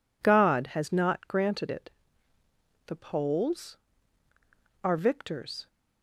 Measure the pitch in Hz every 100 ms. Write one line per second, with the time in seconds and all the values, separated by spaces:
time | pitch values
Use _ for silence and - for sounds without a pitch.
0 | _ _ - 214 196 127 131 160 156 185
1 | 180 - - 190 196 202 - - - _
2 | _ _ _ _ _ _ _ _ - 160
3 | - 160 143 156 254 339 - - _ _
4 | _ _ _ _ _ _ _ _ 185 165
5 | 208 285 - 151 - - - _ _ _